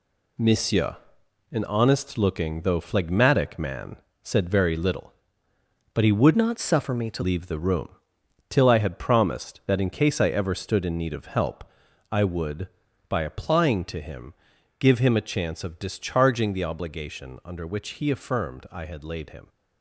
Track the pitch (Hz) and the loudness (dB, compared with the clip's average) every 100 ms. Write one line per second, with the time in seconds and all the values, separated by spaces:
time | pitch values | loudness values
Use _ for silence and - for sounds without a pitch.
0 | _ _ _ - 113 110 - 98 60 - | _ _ _ 0 2 2 2 0 0 -6
1 | _ _ _ _ _ 120 101 104 123 139 | _ _ _ _ _ -6 -2 2 4 4
2 | - - 98 90 80 80 92 85 - 104 | 0 0 0 2 -4 -2 0 0 0 -2
3 | 82 92 127 123 71 - 73 64 50 - | 0 4 4 4 0 -4 -6 -6 -10 -16
4 | _ _ - 113 87 98 87 82 90 82 | _ _ -2 -2 2 2 2 2 -2 -4
5 | - _ _ _ _ _ _ _ _ - | -10 _ _ _ _ _ _ _ _ 2
6 | 107 101 143 220 226 233 - 151 - 120 | 4 6 6 6 0 -2 0 0 0 -4
7 | 113 - 92 87 90 80 87 87 - - | -4 -4 -2 -2 -2 -4 0 -2 -4 -16
8 | _ _ _ _ _ - 127 117 104 87 | _ _ _ _ _ 4 6 6 2 -4
9 | - 120 95 62 - - - 95 92 - | 2 2 2 -2 -10 -12 -2 0 0 0
10 | 147 - 92 80 95 87 - 107 87 82 | 0 2 0 0 -2 -4 0 0 0 -2
11 | 82 71 - 127 76 - - _ _ _ | -4 -6 -4 -2 -2 -6 -20 _ _ _
12 | _ 104 101 85 78 76 90 _ _ _ | _ 0 0 0 -4 -6 -10 _ _ _
13 | _ 92 78 - - 160 165 101 85 82 | _ -2 -2 -6 0 2 2 0 -2 -8
14 | 73 65 62 - _ _ _ _ 131 120 | -10 -12 -14 -20 _ _ _ _ 4 6
15 | 127 113 - 107 82 80 90 85 95 - | 4 2 0 -4 -4 -6 -10 -8 -10 -8
16 | - 127 131 117 107 92 82 82 85 78 | -4 2 2 2 -2 -2 -4 -4 -8 -8
17 | 73 - 67 64 - 87 82 101 - - | -10 -12 -14 -16 -12 -10 -6 -8 -8 -6
18 | 147 131 - 123 76 64 - 90 80 78 | -4 -4 -2 -4 -4 -10 -14 -12 -10 -10
19 | 76 82 73 - - _ _ _ | -8 -8 -8 -16 -20 _ _ _